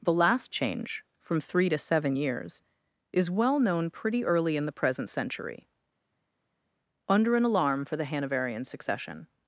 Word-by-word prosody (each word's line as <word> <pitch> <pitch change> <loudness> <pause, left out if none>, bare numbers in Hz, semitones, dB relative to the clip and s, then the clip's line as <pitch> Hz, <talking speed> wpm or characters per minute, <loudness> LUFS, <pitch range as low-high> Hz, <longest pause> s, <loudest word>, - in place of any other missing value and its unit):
The 170 - +3
last 175 +9 +4
change, 445 -1 -3 0.2
from 165 -2 -1
three 180 +4 +1
to 155 - +2
seven 150 -3 +1
years, 135 -2 -3 0.5
is 180 -1 +2
well 245 +9 +3
known 170 -8 +2
pretty 230 +7 -2
early 165 -4 +2
in 145 - -1
the 150 - -3
present 130 -1 -1
century, - - -6 1.4
under 220 +4 +5
an 240 - +4
alarm 140 -11 +2
for 155 - -5
the 155 - -2
Hanoverian 135 -4 -2
succession. - - -7
165 Hz, 150 wpm, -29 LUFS, 145-210 Hz, 1.4 s, under